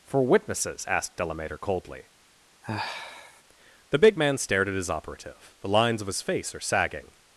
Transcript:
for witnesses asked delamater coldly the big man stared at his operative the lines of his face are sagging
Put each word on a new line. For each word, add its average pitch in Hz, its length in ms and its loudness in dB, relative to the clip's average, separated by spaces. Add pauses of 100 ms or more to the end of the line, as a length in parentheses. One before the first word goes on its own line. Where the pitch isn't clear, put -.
for 139 180 2
witnesses 123 640 0
asked 90 300 -2
delamater 80 420 -6
coldly 85 460 -6 (1900)
the 143 80 2
big 208 200 8
man 143 200 2
stared 98 320 2
at 98 60 -4
his 90 140 -2
operative - 720 -8
the 98 80 -6
lines 113 320 4
of 101 60 -6
his 98 140 -6
face - 340 -4
are - 40 -10
sagging 82 520 -2 (260)